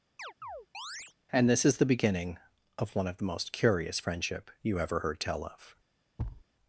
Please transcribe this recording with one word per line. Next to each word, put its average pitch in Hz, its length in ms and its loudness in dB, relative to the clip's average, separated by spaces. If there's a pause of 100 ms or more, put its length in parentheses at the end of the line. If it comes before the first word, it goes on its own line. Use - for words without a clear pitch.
(1300)
And 123 160 6
this 120 160 4
is 143 120 6
the 143 100 4
beginning 92 520 2 (400)
of - 180 -4
one 95 100 0
of 90 120 -4
the 101 60 -4
most 87 280 -4
curious 87 480 2
friendship 87 500 -6 (120)
you 101 160 0
ever 82 220 -2
heard 78 220 -4
tell 78 240 -4
of. - 300 -16 (960)